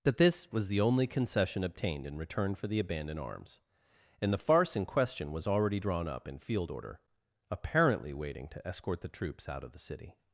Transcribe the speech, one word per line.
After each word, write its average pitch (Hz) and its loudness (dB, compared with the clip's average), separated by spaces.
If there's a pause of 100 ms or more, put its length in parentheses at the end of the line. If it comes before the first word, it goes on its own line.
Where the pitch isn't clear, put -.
that 135 2
This 170 4
was 107 0
the 101 2
only 127 4
concession 101 0
obtained 78 -2
in 71 -6
return 98 -2
for - -8
the 107 0
abandoned 78 -4
arms, 50 -10 (600)
and 101 2
the 98 2
farce 170 4
in 98 0
question 120 0
was 80 -4
already 104 2
drawn 90 0
up 65 -6
in 69 -10
field 92 -2
order, 53 -10 (480)
apparently 104 2
waiting 71 -6
to - -12
escort 101 -4
the 92 -8
troops - -6
out 69 -6
of 62 -14
the 78 -18
city. 78 -10 (180)